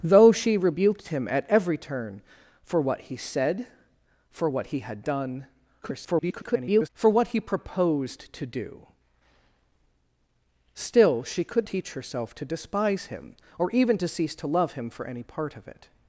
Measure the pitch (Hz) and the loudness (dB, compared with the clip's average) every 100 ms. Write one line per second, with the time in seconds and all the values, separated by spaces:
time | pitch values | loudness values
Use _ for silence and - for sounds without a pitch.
0 | 160 196 226 220 226 208 180 151 202 202 | 8 10 10 8 2 2 0 2 2 0
1 | - 147 92 135 - 214 175 151 - 135 | -6 -6 -2 -4 2 2 2 -6 -6 -10
2 | 110 98 _ - _ _ - 170 135 - | -10 -14 _ -20 _ _ -2 0 0 -4
3 | - 127 - 143 135 190 247 _ _ _ | -8 -12 -6 0 0 -2 -8 _ _ _
4 | _ _ _ - 165 131 - 143 117 104 | _ _ _ -4 -2 -2 -4 -8 -6 -8
5 | 147 139 135 127 139 _ _ _ - 135 | -4 -4 -4 -10 -14 _ _ _ -10 -10
6 | - 170 170 - - 233 127 208 156 - | -2 -2 -2 -6 -4 -4 2 2 2 2
7 | 226 214 226 226 - 190 - - 175 147 | 2 4 0 -2 -2 -6 -4 0 2 2
8 | 131 - - - 131 123 95 - - _ | -2 -10 -18 -12 -8 -8 -8 -12 -20 _
9 | _ _ _ _ _ _ _ _ _ _ | _ _ _ _ _ _ _ _ _ _
10 | _ _ _ _ _ _ _ - - 240 | _ _ _ _ _ _ _ -12 2 6
11 | 202 120 - - 170 233 208 190 - 135 | 6 4 -4 -6 -2 -2 -2 -6 -6 -12
12 | - 127 113 - 139 160 - 202 214 196 | -8 -8 -8 -8 -8 -8 -6 -2 -2 -2
13 | - 87 64 - _ - 180 240 247 202 | -6 -14 -14 -20 _ -4 0 2 2 2
14 | 175 - 156 - 147 170 165 143 117 - | -2 -4 -6 -4 -2 0 -2 -4 -10 -10
15 | - 120 117 - 151 107 - - - _ | -10 -10 -12 -8 -8 -10 -18 -20 -20 _